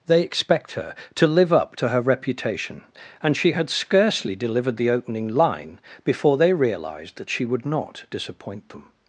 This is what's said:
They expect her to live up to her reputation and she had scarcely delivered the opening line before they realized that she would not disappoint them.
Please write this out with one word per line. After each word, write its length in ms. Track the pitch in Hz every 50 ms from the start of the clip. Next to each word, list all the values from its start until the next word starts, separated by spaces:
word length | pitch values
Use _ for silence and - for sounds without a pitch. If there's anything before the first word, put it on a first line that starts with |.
| _
They 160 | - 165 170
expect 520 | 175 - - - - - 170 156 - - -
her 220 | - 80 - - - - - _
to 120 | - 170
live 260 | 156 156 180 185 160 170
up 220 | 127 78 - -
to 140 | - 139 113
her 100 | 120 127
reputation 800 | 117 131 127 123 - 131 123 - - 120 101 - - - - - - _ _ - - - - _
and 140 | - 156 147
she 160 | - - 175
had 180 | - 170 160 143
scarcely 680 | - - - _ - 190 208 220 - - - 110 95
delivered 400 | 95 120 117 110 123 123 131 117
the 140 | 110 120 120
opening 380 | 120 123 - - 113 110 110 110
line 520 | 110 139 165 147 90 73 73 78 80 - _ - - - _
before 340 | - 131 - - 151 139 135
they 160 | 165 180 185
realized 640 | 165 135 117 101 87 78 78 78 76 82 - _ -
that 120 | 110 -
she 140 | - - 127
would 220 | 117 123 123 123
not 380 | 139 156 147 - - - - - _
disappoint 600 | - 101 - - 92 _ - 110 101 - _ _
them. 220 | - 76 - _ _ _ _